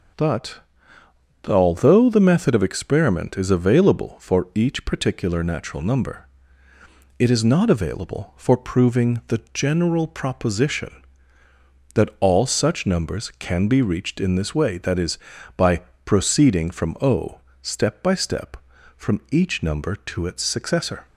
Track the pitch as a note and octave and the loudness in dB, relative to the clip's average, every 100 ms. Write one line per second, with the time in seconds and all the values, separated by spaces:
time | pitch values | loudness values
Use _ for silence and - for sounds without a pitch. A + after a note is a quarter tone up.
0 | _ - D#3 A2+ - - _ _ _ - | _ -4 -2 -2 -6 -18 _ _ _ -20
1 | _ _ _ _ - G2 F2+ E2+ B2 G3 | _ _ _ _ 0 4 4 4 6 6
2 | B3+ G#3+ F#3 E3+ - A#2+ F#2+ - - C#3+ | 6 4 4 4 2 2 0 -4 -2 0
3 | D3+ E2+ E2 - F#2+ F#2 F2+ C#3 F#3+ - | 2 0 -4 -6 0 2 4 4 4 2
4 | - - - F#2 F2+ G#2 B2 - - - | -4 -12 -2 -2 0 -2 -2 -2 -6 -4
5 | A2 - F#2 E2+ E2+ D#2 - D2 E2+ C3+ | -4 -2 -4 -2 -4 -6 -8 -6 -2 -2
6 | G2 - _ _ _ _ _ _ - _ | -2 -8 _ _ _ _ _ _ -20 _
7 | _ _ A#2+ A#2 A2+ D3 A#3 C3 D#2+ - | _ _ 2 2 2 2 2 0 -2 -6
8 | - - - _ - B2 - B2+ B2 B2 | -10 -10 -12 _ 0 0 0 2 2 2
9 | A#2+ A#2 - A2+ _ - C#3 D#3+ F3 E3 | -2 -2 -4 -6 _ -6 -2 0 0 -2
10 | D#3+ - C3+ - B2 G2+ C#3+ - - - | -4 -6 -8 -4 -4 0 -2 -2 -10 -18
11 | _ _ _ _ _ _ _ _ _ A2+ | _ _ _ _ _ _ _ _ _ 0
12 | G#2+ _ G2 F2+ C3 - C#3+ - G#2+ F2 | 0 _ 2 2 2 0 -2 -2 -2 -2
13 | D#2 F2 - _ - F2 G#2 C3 A2+ - | -2 -8 -10 _ -6 -2 2 2 0 -2
14 | - - F#2+ F#2 F#2+ D#3 C#3 F2+ - F2+ | -6 -4 -2 -2 -2 -2 -2 -2 -2 -2
15 | E2 - - - - - F2+ E2+ - _ | -2 -6 -14 -20 -18 2 2 2 -6 _
16 | - G2+ - - C#3+ F2+ E2 - E2+ - | 0 0 2 4 4 4 -4 -4 -6 -2
17 | C3+ F#2+ - - _ _ - - G#2+ - | -2 -2 -4 -14 _ _ -12 -2 -4 -2
18 | F#3 F#3+ - - - - _ _ - _ | -2 -2 -4 -6 -8 -20 _ _ -20 _
19 | - G2+ _ E3 F3+ - E2 D2+ D#2 G2+ | -4 -4 _ -2 0 -2 -4 -4 -6 -8
20 | - - F2 - - A#2+ - E3+ - G2+ | -8 -8 -8 -6 -6 -6 -4 -4 -4 -12
21 | - | -16